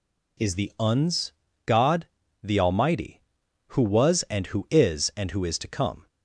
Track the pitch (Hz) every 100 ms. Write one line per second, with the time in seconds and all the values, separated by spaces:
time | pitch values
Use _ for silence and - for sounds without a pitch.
0 | _ _ _ _ 107 87 101 - 110 123
1 | 165 170 - _ _ _ - 113 131 170
2 | - _ _ _ 98 101 90 92 143 175
3 | - _ _ _ _ _ _ - 110 107
4 | 147 180 - 104 90 104 - 160 107 76
5 | - - 95 98 87 80 - - 117 -
6 | _ _